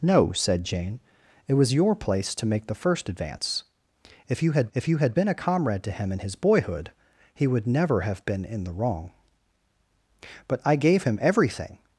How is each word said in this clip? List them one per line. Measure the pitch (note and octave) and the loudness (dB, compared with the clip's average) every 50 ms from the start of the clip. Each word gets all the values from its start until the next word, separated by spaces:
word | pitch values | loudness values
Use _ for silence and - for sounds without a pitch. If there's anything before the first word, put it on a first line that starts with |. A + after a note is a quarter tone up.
"No," | D#3 F3 F#3+ D#3 F2+ E2 | 4 6 6 6 4 4
said | F2+ - - - F#2 F2 F2 | 0 -2 0 0 0 0 -2
Jane, | - - F2 F2 F#2+ A2+ B2+ _ _ _ _ _ _ _ _ _ | -4 -6 -4 -4 -6 -8 -10 _ _ _ _ _ _ _ _ _
"it | - C3+ | 0 2
was | C#3 C#3 A#2 C3 | 2 4 4 4
your | D3 F3+ A3 G#3 | 2 2 2 0
place | - - - F#2+ G2 F#2+ - - | -2 -2 -2 -2 0 -2 -4 -6
to | - - | -4 -2
make | A2 G#2+ G#2+ G#2+ | -2 -2 -2 -2
the | - G#2+ | -6 -8
first | - - F3+ F3 - - - | -2 0 0 0 0 -4 -8
advance. | F2+ - D#2+ D2+ C2+ - - - - - - _ _ _ _ _ _ _ _ - - _ _ | -8 -6 -8 -8 -8 -8 -8 -6 -6 -8 -8 _ _ _ _ _ _ _ _ -20 -20 _ _
If | - - - | -6 -2 0
you | D#3+ E3 D3 | 0 2 2
had | D#3 B2 G#2+ | 2 0 0
if | _ C3 - | _ -4 0
you | D#3+ E3 D3 | 0 0 2
had | D3+ B2 A2 | 2 2 2
been | E3+ G3 G#3 | 2 0 0
a | F3+ | -2
comrade | - - F3 F#3 F3+ D#3+ A#2+ G2+ F#2+ - | -2 0 0 0 2 0 0 -2 -2 -4
to | G#2 | -6
him | G2 - G2+ F#2+ | -6 -4 -4 -4
in | F#2+ F2+ | -4 -4
his | G2 G2 F#2+ | -6 -8 -8
boyhood | _ - F#3+ A3 F#3+ - - F2 D2+ D#2+ - _ _ _ _ _ _ _ _ _ | _ 2 4 4 4 2 0 -6 -6 -8 -12 _ _ _ _ _ _ _ _ _
he | - D3 | -2 0
would | C3 B2+ A#2 G#2 | 2 2 0 0
never | A#2+ A#2+ D3 F3+ D#3+ C3 F#2+ | 2 2 2 2 2 2 0
have | E2+ G#2 G2 - _ | 0 -2 -6 -4 _
been | - G2+ F#2+ F#2 | -4 -4 -4 -4
in | F2 A2+ G#2+ F2+ | -6 -6 -6 -6
the | F2+ | -6
wrong." | E2+ F#2 A#2 B2 F#2+ D#2+ E2 F2 _ _ _ _ _ _ _ _ _ _ _ _ _ _ _ _ _ _ _ _ _ _ - - - - _ | -4 -2 -2 -2 -2 -4 -8 -14 _ _ _ _ _ _ _ _ _ _ _ _ _ _ _ _ _ _ _ _ _ _ -20 -20 -20 -20 _
"But | - C3+ - - | -6 -6 -2 2
I | D3+ D3+ | 0 2
gave | C#3+ C3 D#3+ F3+ G3 | 4 4 4 4 4
him | - C3 A2 G#2 | 2 0 -2 2
everything!" | A#2 D#3+ G3 A#3 F3 G#2+ - - - - - _ _ _ _ | 2 2 4 4 2 2 0 -6 -12 -14 -14 _ _ _ _